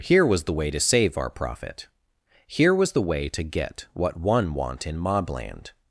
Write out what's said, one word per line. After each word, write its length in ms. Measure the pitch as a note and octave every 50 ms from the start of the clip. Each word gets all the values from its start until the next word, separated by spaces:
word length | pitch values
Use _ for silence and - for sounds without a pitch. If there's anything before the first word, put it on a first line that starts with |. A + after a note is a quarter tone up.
Here 240 | - - E3+ F#3+ F3+
was 180 | B2 G2 E2+ -
the 80 | - E2
way 180 | D#2 D2+ D2
to 80 | C#2+ D2
save 380 | - - - A#2+ A2 F2 -
our 120 | C#2+ C2 B1
prophet! 580 | - - - A#1+ A#1+ - - - - - - _ _ _ _ _ _ _ _ _ _ _ _
Here 260 | _ - - D3+ F3+ F#3
was 200 | F#3+ F#3+ - -
the 80 | -
way 280 | G2+ E2 D#2+ C#2+ C#2+ D2
to 140 | - - E2
get 420 | D#2 - F2 C#2 - - - - _ _
what 240 | - F2 F2 -
one 360 | E2 E2 G2+ A2+ B2 G#2 E2+ D2+
want 340 | C2+ C2+ B1 C2 - -
in 100 | D2+ D#2
Mobland! 760 | E2 F2 F#2 G2 G2+ F2+ D2+ C#2+ B1 A1 G1+ G1+ G1+ - - _ _ _ _